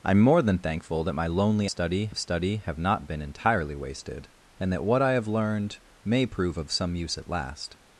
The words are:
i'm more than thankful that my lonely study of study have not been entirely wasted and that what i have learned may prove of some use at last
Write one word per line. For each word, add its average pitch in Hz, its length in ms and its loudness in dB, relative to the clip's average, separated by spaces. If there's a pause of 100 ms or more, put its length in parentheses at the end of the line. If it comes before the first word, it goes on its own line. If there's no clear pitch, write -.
i'm 95 160 6
more 139 220 8
than 104 160 4
thankful 80 460 -2
that 85 100 -2
my 82 140 -2
lonely 101 420 2
study 90 400 -2
of - 100 -8
study 90 460 -2
have 80 140 -6
not 92 280 0
been 76 140 -6
entirely 76 540 0
wasted 67 540 -10 (300)
and 92 140 0
that 82 120 -2
what 123 160 2
i 131 120 2
have 117 140 0
learned 107 520 -2 (240)
may 120 240 2
prove 87 300 -2
of 76 140 -6
some 87 240 -2
use 85 220 -4
at 71 120 -12
last 73 480 -8 (240)